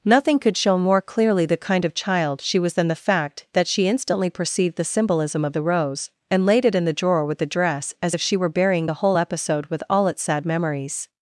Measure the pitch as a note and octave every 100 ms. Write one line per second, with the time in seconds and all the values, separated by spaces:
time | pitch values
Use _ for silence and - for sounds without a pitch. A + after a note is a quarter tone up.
0 | G3+ B3+ D4 C#4+ A3+ F#3+ G3+ F#3 F3+ F#3+
1 | - - A3 G3 E3 E3+ - F#3 E3+ -
2 | - F#3 D3+ C#3 - F#3+ F3 - E3+ D#3+
3 | - F#3 C#3+ - _ F#3 F3 - F#3 B3+
4 | - G#3 F#3 - E3+ - F3+ E3 E3 -
5 | A3 E3 D3+ D#3 D3 D3+ D#3 F3 C#3+ C3+
6 | - _ _ F#3+ F#3+ A3+ B3 F#3 E3+ D3+
7 | F#3 E3+ D3 D3+ D3 E3+ F3 C#3+ - -
8 | F3 E3+ - G3 F3+ E3+ F#3+ F3 D#3+ D#3
9 | G3 F3 E3+ E3 - D3+ D3 D#3+ - G3
10 | F#3+ - - D3 D#3+ E3 E3 C#3+ C#3 -
11 | - _ _